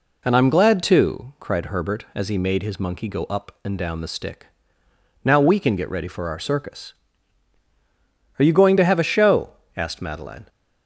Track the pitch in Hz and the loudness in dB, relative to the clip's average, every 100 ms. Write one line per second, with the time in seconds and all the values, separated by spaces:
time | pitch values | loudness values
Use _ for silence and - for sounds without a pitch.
0 | _ _ 127 123 131 156 220 202 - 170 | _ _ 0 2 4 4 4 2 4 4
1 | 87 - 127 _ - 90 - 95 90 104 | 4 -2 -14 _ -4 -4 -2 -6 -4 -6
2 | - - 101 101 92 95 104 95 92 87 | -8 -8 -4 -2 0 -2 -4 -6 -6 -6
3 | 107 95 80 101 - _ 101 95 87 82 | -8 -8 -6 -6 -8 _ -8 -6 -6 -6
4 | 80 - 85 - _ _ _ _ _ _ | -8 -8 -10 -12 _ _ _ _ _ _
5 | _ _ 127 147 143 202 135 95 67 90 | _ _ 2 4 4 2 0 -2 -4 -6
6 | 85 - 85 78 - 143 - - - _ | -8 -8 -8 -8 -4 -6 -6 -16 -20 _
7 | _ _ _ _ _ _ _ _ _ _ | _ _ _ _ _ _ _ _ _ _
8 | _ _ _ - 147 165 196 190 180 175 | _ _ _ 2 4 6 6 6 2 2
9 | 160 - 214 127 - _ _ - 82 - | 0 2 4 2 -2 _ _ -8 -8 -6
10 | 87 78 67 57 - _ _ _ | -10 -10 -12 -16 -20 _ _ _